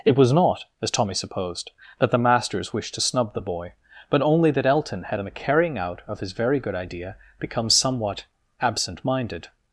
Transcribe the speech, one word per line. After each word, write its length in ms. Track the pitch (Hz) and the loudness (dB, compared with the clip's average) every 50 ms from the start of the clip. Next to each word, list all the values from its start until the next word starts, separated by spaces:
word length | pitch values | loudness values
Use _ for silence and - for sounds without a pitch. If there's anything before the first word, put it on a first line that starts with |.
| - | 4
It 120 | 156 127 | 6 6
was 180 | 135 135 117 135 | 8 6 6 6
not, 320 | 170 185 135 92 - - _ _ _ | 4 4 4 2 -2 -8 _ _ _
as 80 | - - | -4 -2
Tommy 240 | - - 113 98 95 | 0 0 0 0 -2
supposed, 580 | - - 95 - 101 92 90 90 - - - _ _ - - - _ | -6 -6 -6 -6 -6 -6 -4 -6 -8 -12 -12 _ _ -20 -20 -2 _
that 100 | 135 117 | 0 2
the 80 | - | 2
masters 560 | 123 120 123 123 123 - - - 95 87 - - | 2 4 4 4 4 2 -2 -4 -4 -4 -4 -4
wished 220 | 110 - - - | -6 -6 -6 -6
to 60 | - | -4
snub 320 | - - - 127 120 107 - | -4 -2 0 -2 -2 -2 -4
the 80 | - | -8
boy, 320 | 98 98 87 85 87 87 - _ _ _ - - - _ | -6 -6 -6 -6 -8 -12 -16 _ _ _ -20 -20 -4 _
but 120 | - 143 | 0 2
only 280 | 135 151 156 170 165 156 | 4 4 4 6 4 4
that 140 | 139 139 123 | 4 4 2
Elton 380 | 131 139 156 - - 107 92 85 | 2 2 2 0 -2 -8 -8 -6
had 180 | - 110 104 | -6 -6 -4
in 60 | 98 | -6
the 60 | 95 | -8
carrying 460 | - - - - 143 156 175 170 143 | -10 -8 -2 2 2 2 2 0 -2
out 240 | 104 87 87 90 - - | -4 -6 -6 -6 -10 -10
of 140 | - 107 - | -10 -8 -8
his 100 | 104 95 | -8 -10
very 280 | - - 113 123 143 135 | -4 -2 0 0 0 0
good 160 | 120 107 92 | -2 -4 -6
idea 420 | 90 92 92 92 87 87 95 101 - - - _ _ | -6 -8 -8 -10 -10 -10 -12 -12 -16 -20 -20 _ _
become 300 | - - - 123 113 110 | -10 -4 -4 -4 0 2
somewhat 560 | - - - 135 131 123 107 101 95 - - _ _ _ _ _ _ _ | 2 2 2 0 -2 -2 -2 -4 -4 -6 -12 _ _ _ _ _ _ _
absent 420 | 131 120 107 - - - 90 - - | -2 -2 0 -2 -6 -6 -8 -6 -4
minded. 460 | 131 131 131 123 98 98 85 - - _ _ _ _ | -2 -2 -2 -4 -6 -8 -12 -12 -16 _ _ _ _